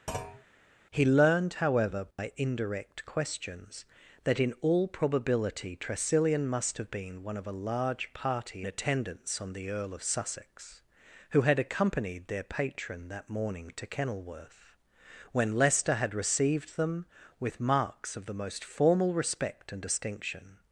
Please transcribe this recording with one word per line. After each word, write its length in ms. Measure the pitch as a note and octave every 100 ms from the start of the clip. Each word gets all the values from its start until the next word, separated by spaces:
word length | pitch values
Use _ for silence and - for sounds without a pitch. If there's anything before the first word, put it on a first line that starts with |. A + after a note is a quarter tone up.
| - - - - _ _ _ _ _
He 140 | -
learned, 500 | C3 C#3 D3+ E3+ F3+
however, 480 | - D#3+ B2 G#2+ G2
by 280 | F#2+ - G#2
indirect 680 | - C3+ A#2+ G#2+ G2 - -
questions, 800 | - - D3 - - F2+ G2 - - - - -
that 160 | - B2+
in 140 | B2+
all 340 | - D#3 F3 F#3
probability 880 | - D3 C#3 B2 A#2+ G#2 - G2
Tressilian 720 | F2 - G2+ - D#3 D#3+ D3+ C3+
must 300 | B2 - -
have 120 | G#2+
been 340 | G#2 F#2 F#2
one 140 | G2 G#2
of 80 |
a 60 | G2
large 600 | F#2+ G2+ A#2+ B2+ B2 -
party 520 | - C3+ B2 - G2
attendance 760 | F#2 - D3 C3+ G2 E2 - -
on 120 | G2
the 180 | F#2+ F#2+
Earl 220 | G#2 G2
of 100 | F#2
Sussex, 800 | - - G2 - - - - - _ _ - - -
who 120 | D3+
had 160 | C3 C#3
accompanied 680 | B2+ - G3+ - G2+ F2+ F2+
their 160 | G2+
patron 640 | - - - - - F2 F2
that 220 | G2+ -
morning 400 | G#2+ A2 F2+ E2 -
to 100 | A#2+
Kenilworth, 880 | - C3+ G2+ F2 D#2+ E2 - - _ _ _ - - -
when 220 | B2+ A2
Leicester 400 | A2 C#3 - -
had 200 | A#2+ A2
received 640 | G#2 - - C#3 D3+ - -
them 300 | D#3+ E3+ F3 - - _
with 220 | A#2+ -
marks 560 | B2 C#3 A2 - - A2+
of 80 |
the 100 | G2
most 300 | G2+ G2 -
formal 480 | - - D3+ F3+ F#3
respect 580 | E3+ D3+ - A2 - -
and 120 | G2+
distinction. 760 | F#2 - A2 G2+ - - F#2+ G2 _